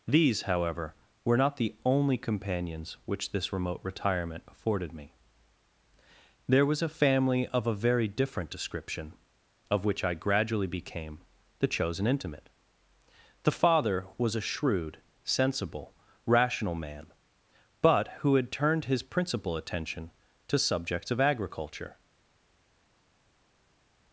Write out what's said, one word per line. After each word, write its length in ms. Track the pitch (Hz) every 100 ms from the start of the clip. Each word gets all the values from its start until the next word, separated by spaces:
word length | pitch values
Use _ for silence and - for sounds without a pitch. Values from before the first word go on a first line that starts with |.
| -
These 360 | 147 151 107
however 520 | - 90 85 82 80 - _ _
were 140 | 120 120
not 200 | 139 143
the 180 | 110 -
only 320 | 127 139 143 127
companions 800 | - 104 98 90 87 80 82 -
which 260 | - 98 -
this 220 | 98 -
remote 300 | 95 90 87
retirement 640 | 98 - 101 92 85 80 -
afforded 460 | - 117 101 85
me. 220 | 78 73 _ _ _ _ _ _ _ _ _ _ - _ _ -
There 200 | 131 143
was 140 | 151
a 80 | 165
family 580 | - 143 135 131 127 123
of 180 | 127 113
a 80 |
very 320 | 104 117 123 110
different 440 | 98 135 - 82
description, 640 | 76 - 82 - - 80 - _ _ _ _ _
of 140 | 104
which 200 | 104 98
I 100 | 92
gradually 540 | 87 101 101 110 110 95
became 500 | 90 - 85 78 78 - _ _ _
the 80 | 135
chosen 400 | - 85 85 107
intimate. 420 | 139 85 73 - _ _ _ _ _ _ - - _
The 80 | -
father 560 | - 170 165 113 92 92 -
was 180 | 120
a 60 | 110
shrewd, 580 | - - 143 95 80 - _ _
sensible, 680 | - - 135 - 85 78 73 _ _ _
rational 500 | - 117 123 - 101
man, 380 | 82 76 73 76 _ _ _ _ _ _ _
but 280 | 160 120 107 -
who 180 | 143 135
had 160 | 123
turned 320 | - 147 160
his 180 | 123 127
principal 540 | - - 180 110 90 82
attention 560 | - 87 80 - 82 _ _ _ -
to 120 | 143
subjects 520 | - 90 85 87 -
of 80 | 117
agriculture. 800 | 139 127 95 - 78 - 82 - _ _ _ _ _ _ _ _ _ _ _ _ _ _ _ _ _ _ _ _ _